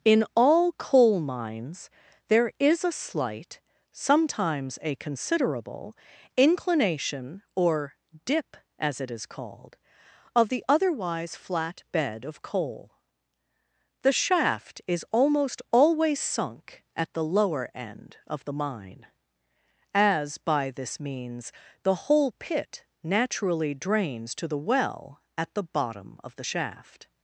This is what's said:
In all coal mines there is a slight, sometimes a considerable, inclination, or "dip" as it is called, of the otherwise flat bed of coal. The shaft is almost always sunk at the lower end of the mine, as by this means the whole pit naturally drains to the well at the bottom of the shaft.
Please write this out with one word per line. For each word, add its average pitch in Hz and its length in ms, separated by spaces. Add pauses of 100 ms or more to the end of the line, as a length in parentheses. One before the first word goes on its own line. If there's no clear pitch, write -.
In 220 220 (100)
all 320 360
coal 233 480
mines 123 720 (360)
there 226 300
is 302 260
a 359 80
slight, - 680 (320)
sometimes 170 880
a 147 140
considerable, 165 1000 (420)
inclination, 202 1040 (100)
or 156 420 (300)
"dip" 294 300 (240)
as 147 220
it 123 100
is 113 160
called, - 500 (600)
of 226 100
the 247 220
otherwise 226 680
flat 170 560
bed 120 320
of 135 180
coal. 127 500 (1120)
The 269 100
shaft 196 760
is 175 240
almost 285 600
always 302 480
sunk - 640 (120)
at - 200
the 160 100
lower 165 480
end 110 440 (100)
of 147 180
the 147 80
mine, 131 540 (880)
as 180 420
by 147 320
this 127 300
means 123 520 (320)
the 190 220
whole 294 280
pit - 520 (180)
naturally 170 680
drains 139 640
to 170 120
the 147 120
well 170 640 (180)
at - 160
the 202 80
bottom 113 600
of 123 120
the 127 120
shaft. - 600 (180)